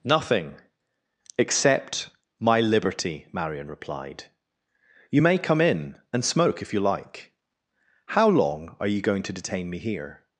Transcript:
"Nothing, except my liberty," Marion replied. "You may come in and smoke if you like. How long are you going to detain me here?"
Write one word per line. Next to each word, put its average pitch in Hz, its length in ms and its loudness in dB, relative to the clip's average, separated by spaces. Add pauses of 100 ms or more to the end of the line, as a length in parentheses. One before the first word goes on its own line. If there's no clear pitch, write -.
"Nothing, 117 520 0 (800)
except - 720 0 (300)
my 113 220 4
liberty," 95 720 0
Marion 78 340 -6
replied. 69 600 -12 (840)
"You 143 120 4
may 175 180 4
come 160 240 2
in 82 360 0 (140)
and 123 100 -2
smoke - 380 0
if - 140 -8
you 104 60 0
like. 95 520 -4 (760)
How 220 200 4
long 82 500 2
are 101 100 -2
you 104 120 0
going 98 220 0
to 98 100 -8
detain 92 380 -6
me 87 80 -8
here?" 80 480 -8 (140)